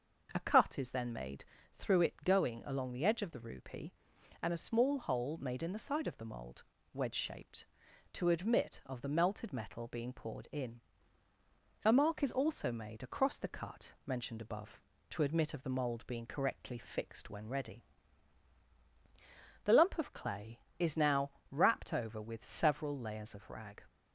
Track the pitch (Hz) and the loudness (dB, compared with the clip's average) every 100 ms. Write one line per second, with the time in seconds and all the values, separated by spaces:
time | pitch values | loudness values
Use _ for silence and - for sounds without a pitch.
0 | _ _ - - - 269 - - 127 127 | _ _ -6 -4 6 6 6 0 -2 -2
1 | 120 117 - 139 - - _ - - 185 | -4 -4 -6 -8 -12 -20 _ -8 4 4
2 | 175 - - 190 139 117 - 135 127 123 | 4 2 2 4 2 -2 -4 -4 -2 0
3 | 165 226 175 127 117 - - - 175 _ | 0 0 -4 -8 -10 -10 -10 -10 -10 _
4 | _ _ - - 170 170 - 226 269 285 | _ _ -20 -6 -2 0 2 4 4 2
5 | - 123 127 165 139 131 165 208 - 294 | 0 0 0 -2 -4 -2 -2 0 0 0
6 | 226 - 113 120 120 120 - _ _ 131 | -2 -6 -10 -8 -10 -14 -20 _ _ -4
7 | 123 - - - - - - _ - - | -2 -2 -6 -8 -12 -16 -16 _ -20 -20
8 | _ - 175 170 196 233 - - - 127 | _ 0 2 2 4 2 2 -6 -6 -6
9 | 139 156 180 208 208 120 107 - 117 120 | -2 2 2 0 -6 -6 -6 -8 -6 -6
10 | 120 - 117 117 113 151 123 117 _ _ | -6 -6 -8 -8 -8 -6 -6 -8 _ _
11 | _ _ _ _ _ _ _ _ 214 247 | _ _ _ _ _ _ _ _ 4 6
12 | 302 320 269 247 302 - 127 117 107 110 | 6 2 0 2 2 2 -2 -2 -6 -10
13 | - - 269 - 196 - - - - - | -10 0 0 0 -6 -6 -8 -8 -14 -12
14 | - 127 - 113 107 104 101 - _ _ | -4 -4 -4 -8 -6 -8 -8 -18 _ _
15 | _ - 143 165 151 131 135 131 123 117 | _ -2 0 2 0 -2 -4 -2 -2 -4
16 | - 120 117 - 135 - - 120 - - | -6 -8 -6 -2 -2 -4 -10 -10 -4 -6
17 | - - - 107 107 113 110 107 _ _ | -4 -10 -8 -8 -6 -6 -6 -12 _ _
18 | _ _ _ _ _ _ _ _ _ _ | _ _ _ _ _ _ _ _ _ _
19 | _ - - - - - - 233 359 - | _ -20 -20 -20 -20 -6 6 8 8 2
20 | 269 - 123 101 107 113 _ _ 170 160 | -4 -4 -4 -4 -8 -16 _ _ 0 4
21 | 147 139 139 _ _ 139 202 226 - 147 | 4 2 0 _ _ 2 2 2 -2 -4
22 | 113 110 110 113 - - 156 143 147 143 | -2 -6 -8 0 4 6 6 4 -4 -4
23 | 113 107 104 101 - 120 107 101 - _ | -4 -6 -6 -8 -10 -12 -10 -14 -20 _
24 | _ | _